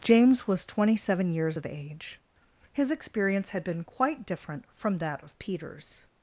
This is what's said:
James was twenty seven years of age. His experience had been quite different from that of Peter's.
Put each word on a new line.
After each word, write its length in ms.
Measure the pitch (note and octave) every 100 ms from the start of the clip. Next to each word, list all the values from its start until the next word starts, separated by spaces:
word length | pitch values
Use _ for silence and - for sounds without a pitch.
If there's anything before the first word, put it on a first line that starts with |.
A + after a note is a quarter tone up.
James 440 | - A3+ B3 B3 -
was 180 | F#3
twenty 300 | - - G#3
seven 360 | A3 - F#3 F3+
years 280 | E3 D#3+ D#3
of 100 | -
age. 540 | D3+ C#3+ D3+ - - _ _ _ _ _
His 200 | - C#4
experience 560 | D4+ - A3 G3 G3 G3
had 140 | F#3+
been 180 | E3+ E3+
quite 420 | E3 - C4+ C#4
different 400 | G#3+ F3 - D3 -
from 260 | - A3 F#3
that 260 | D#3+ D3
of 120 | D3 -
Peter's. 680 | - F3+ D#3+ C#3+ - - - _